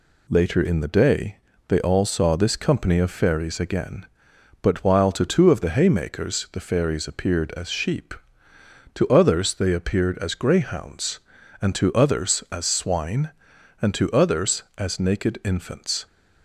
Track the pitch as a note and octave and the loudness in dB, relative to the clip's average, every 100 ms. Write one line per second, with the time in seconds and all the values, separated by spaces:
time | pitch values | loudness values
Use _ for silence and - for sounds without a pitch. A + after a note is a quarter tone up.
0 | _ _ _ F2 F2 F#2 E2 E2 D#2 G2 | _ _ _ 2 2 2 0 0 0 4
1 | C#3 - - - _ _ - G2 E2+ F#2+ | 4 2 -4 -12 _ _ -2 0 2 0
2 | G2+ - F2 D#2+ G#2+ - - C3+ F#2+ F2 | 0 0 2 2 0 0 0 0 2 2
3 | F2 - F#2+ D#2+ E2 - F2 F#2 G2 F#2+ | 0 0 0 0 -4 -6 -6 -6 -6 -12
4 | - _ _ _ _ _ G2 F2+ G2 F#2+ | -16 _ _ _ _ _ 0 2 2 4
5 | F#2+ - F#2 - F3+ C3 E2 G2 F#3 G#2+ | 2 0 0 4 4 4 0 2 2 2
6 | B1+ - F2 - - F2+ - F2+ E2 D#2 | -4 -8 -8 -8 -8 -12 -4 -2 -2 -4
7 | - - G2 E2+ D#2 - F2 - - - | -8 -6 0 0 -2 -8 -8 -6 -4 -4
8 | _ - _ _ _ - - - - - | _ -20 _ _ _ -20 -20 -20 -20 -2
9 | G#2+ C#3 E3+ E2 F#2 - F#2+ F2 - G2 | 4 6 6 2 -2 0 0 0 0 0
10 | F2+ - F2 - A#2+ F3+ C#3 E2 C#2 - | 0 -2 -8 -4 0 2 0 -8 -12 -10
11 | - - _ - - - G2+ - G2 A2 | -10 -10 _ -20 -20 -4 -4 0 0 4
12 | C#3+ B1+ F2 - - F2 D#2+ - G2 F2 | 2 2 -2 -4 -4 -8 -4 -4 -2 -4
13 | D#2 A#2 D#3 _ _ _ _ _ G#2+ - | -2 -4 -4 _ _ _ _ _ -2 0
14 | G2 B2 F3 E2 F#2+ - - - F#2+ - | 0 2 2 0 -2 -4 -8 -8 -6 -2
15 | F#2 G2+ A2+ - G#2 F2+ - - - - | 0 0 -2 -4 -4 -4 -6 -14 -8 -8
16 | - _ _ _ | -8 _ _ _